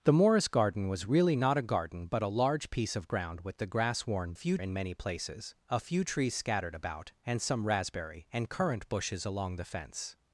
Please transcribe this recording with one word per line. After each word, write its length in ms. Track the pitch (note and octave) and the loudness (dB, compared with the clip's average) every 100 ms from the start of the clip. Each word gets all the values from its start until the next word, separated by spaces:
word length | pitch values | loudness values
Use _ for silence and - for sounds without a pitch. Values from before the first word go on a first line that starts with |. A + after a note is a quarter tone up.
The 100 | - | 8
Morris 340 | D3+ G#3 A3 - | 8 8 6 4
garden 400 | B2+ G#2+ G#2 G2 | 4 4 2 -2
was 180 | F#2+ | -2
really 300 | G2 D#3 F3+ | 2 4 4
not 240 | C#3 C3 C#3+ | 4 2 2
a 20 | |
garden 460 | A2+ F#2+ E2 F2 F2 | 2 -2 0 -6 -2
but 160 | A#2 | 0
a 40 | G2+ | 0
large 440 | G#2+ B2+ D3+ - | 2 2 2 -2
piece 240 | - A2 | -2 -2
of 120 | G#2+ E2+ | -4 -4
ground 340 | G#2 E2+ E2 | -4 -4 -6
with 160 | F#2 - | -10 -6
the 100 | G2+ | -4
grass 400 | A2+ A#2 A#2 - | 0 0 0 -2
worn 260 | G2 F2 | -2 -2
few 260 | E2+ E3+ F#3 | -4 -4 -2
in 140 | F#2+ | -2
many 220 | F#2 F#2+ | -4 -4
places, 600 | F2 G2+ E2+ - - - _ _ | -4 -6 -6 -8 -10 -14 _ _
a 100 | A#2+ | -4
few 260 | - F3 | 0 -2
trees 300 | F3+ - C3 | 0 0 0
scattered 400 | - - G#2 F2 | -2 -2 -2 -2
about, 380 | D#2+ E2+ D#2 - _ - | -6 -8 -8 -12 _ -4
and 160 | A#2+ | -4
some 240 | - B2+ G#2+ | 0 0 2
raspberry 600 | G2+ F#2 F#2+ D#2+ D#2+ - | 2 0 -6 -8 -12 -8
and 160 | A#2+ A#2 | -6 -4
currant 400 | - F#3 A2+ - | 0 0 0 -2
bushes 380 | G#2 - F#2+ G#2 | -4 -2 -4 -4
along 300 | G2 F#2+ F2+ | -2 -2 -4
the 80 | E2+ | -6
fence. 500 | F2+ C#2 - - - _ | -8 -8 -10 -12 -14 _